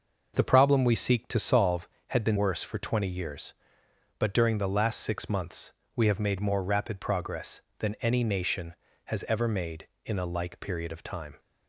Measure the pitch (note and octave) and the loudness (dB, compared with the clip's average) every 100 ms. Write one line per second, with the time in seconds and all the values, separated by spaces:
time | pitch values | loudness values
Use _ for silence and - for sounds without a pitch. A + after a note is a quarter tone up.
0 | _ _ _ - - C3 C#3 C#3 B2 A2+ | _ _ _ -2 4 6 6 4 4 2
1 | - B2 _ A2 - B2 F#2+ F2 - _ | 4 2 _ 0 4 4 4 0 -6 _
2 | _ B2 G#2+ G#2 G2+ F#2 - G#2 - A2 | _ -2 0 0 0 -2 -6 -6 -2 -2
3 | G2 F2+ D#2+ C#2+ - _ _ _ _ _ | -2 -4 -6 -8 -12 _ _ _ _ _
4 | _ _ A2 A#2+ A#2 G#2+ G2 G2+ A2+ - | _ _ 0 2 2 2 0 2 2 2
5 | - G#2+ - G2+ F2 - - _ _ - | 0 -2 -2 -2 -2 -6 -6 _ _ 0
6 | A2 G2+ G#2 F#2+ G2+ G2 F#2 G2+ - G2 | 2 2 0 0 0 0 0 -2 -2 -6
7 | - F#2+ F2+ E2 - - _ _ G#2 G#2+ | -2 -2 -2 -6 -6 -8 _ _ -4 0
8 | A#2+ B2 A#2 G2 F2+ - E2+ - _ _ | 0 2 0 0 -2 -4 -6 -12 _ _
9 | - G#2+ - G#2+ A#2 G2+ E2+ D#2+ - _ | -4 -4 0 0 0 0 -2 -6 -14 _
10 | - G2+ F2+ E2+ F2+ - - F2 E2 D#2+ | -4 -2 0 -2 -4 -6 -6 -4 -4 -6
11 | - F2 D2+ C#2+ _ _ | -8 -8 -10 -16 _ _